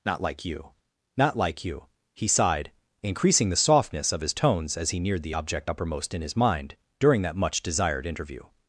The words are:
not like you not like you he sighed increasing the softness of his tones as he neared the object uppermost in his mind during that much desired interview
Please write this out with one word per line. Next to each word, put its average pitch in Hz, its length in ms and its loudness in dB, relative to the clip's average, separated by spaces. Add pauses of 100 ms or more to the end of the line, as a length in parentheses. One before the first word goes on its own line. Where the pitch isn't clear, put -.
not 95 160 -2
like 80 240 -4
you 78 260 -8 (460)
not 135 200 2
like 87 260 -2
you 80 240 -8 (280)
he 110 120 -4
sighed 82 440 2 (320)
increasing 104 460 2
the 87 80 0
softness 139 560 2
of 82 80 -4
his 76 120 -2
tones 87 440 2
as 82 140 -4
he 92 80 -4
neared 92 240 0
the 78 120 -4
object 80 380 -4
uppermost 80 460 -4
in 85 60 -4
his 78 160 -6
mind 92 380 0 (240)
during 135 240 6
that 82 140 -2
much - 260 0
desired 78 440 0
interview 76 360 -8 (260)